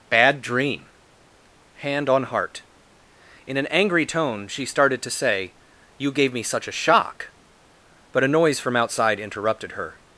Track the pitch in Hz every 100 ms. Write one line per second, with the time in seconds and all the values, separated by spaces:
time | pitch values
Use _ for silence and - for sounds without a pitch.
0 | _ 117 127 139 123 120 143 95 - _
1 | _ _ _ _ _ _ _ - 143 143
2 | 139 135 123 117 90 - - _ _ _
3 | _ _ - - - 135 147 160 202 175
4 | 147 165 151 107 98 - 127 - 139 127
5 | 127 - 131 98 92 _ _ _ _ _
6 | 139 139 135 123 110 120 - - - -
7 | - - - _ _ _ _ _ _ _
8 | _ 131 135 156 165 131 127 123 117 -
9 | 110 104 104 104 107 110 90 95 82 -
10 | _